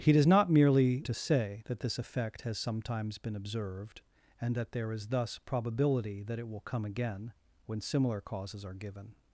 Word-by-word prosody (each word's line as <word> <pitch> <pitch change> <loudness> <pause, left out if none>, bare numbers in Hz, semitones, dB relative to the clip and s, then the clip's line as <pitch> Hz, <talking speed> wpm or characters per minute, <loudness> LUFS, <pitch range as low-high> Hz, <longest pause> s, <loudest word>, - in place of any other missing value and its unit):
He 155 - +7
does 150 -1 +8
not 190 +3 +8
merely 135 -4 +7
to 120 - -1
say 110 -5 0
that 120 -6 -6
this 125 0 -2
effect 120 -1 -5
has 115 -3 -4
sometimes 110 -1 -4
been 110 0 -6
observed 100 0 -7 0.4
and 120 0 -1
that 120 -2 -4
there 115 -3 -4
is 105 -2 -7
thus 120 -2 -1
probability 120 -4 0
that 115 +2 -6
it 120 - -7
will 110 -2 -9
come 120 -2 -4
again, 110 0 -5 0.3
when 110 -1 -6
similar 120 -3 0
causes 100 +1 -9
are 95 - -10
given. 100 +2 -12
115 Hz, 185 wpm, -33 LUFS, 105-125 Hz, 0.4 s, does